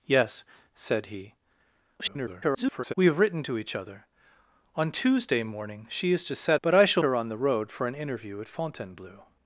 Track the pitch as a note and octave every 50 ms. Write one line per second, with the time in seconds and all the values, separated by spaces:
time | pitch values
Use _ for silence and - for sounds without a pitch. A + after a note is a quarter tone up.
0 | _ - C3+ C3 A#2 G#2+ - - - _ - _ _ _ _ - - - A#2+ A2
1 | G#2 F#2+ G#2 G2 F#2+ G#2+ _ _ _ _ _ _ _ _ _ _ _ _ _ _
2 | - - - C#3+ C3 G#2+ F2+ F2+ - D#3 C3+ C3 - C4+ - - B2 - - F#3+
3 | F#3 F3 D3 D#3 G#3 G#3 F3 D#3+ C#3 - B2+ A2 G#2+ - - G#2+ F#2+ G2 G2 G2+
4 | _ _ _ _ _ _ _ _ _ _ _ _ _ _ _ - D#3+ D#3+ - -
5 | - B3+ C4 B3+ A3+ - C3+ A#2 A2+ A2 G#2+ G#2 G#2+ G#2+ G#2 G#2+ A2+ - - -
6 | - F3+ F3+ E3+ - - C3+ - - - D#3 D3 - E3+ E3+ F#3+ G3+ F#3+ - F3+
7 | D#3 C3+ B2+ A#2 A#2 A2+ A2 G#2+ C3 C#3 B2+ G#2+ G#2+ G#2+ - - C3 A#2+ C3 D3
8 | D3+ C#3+ C3 G#2+ - G#2 G2+ G2+ A2+ - - - E3 D#3 - - G#2+ F#2 F#2 F2
9 | F#2 F2+ F#2+ G2+ - _ _ _ _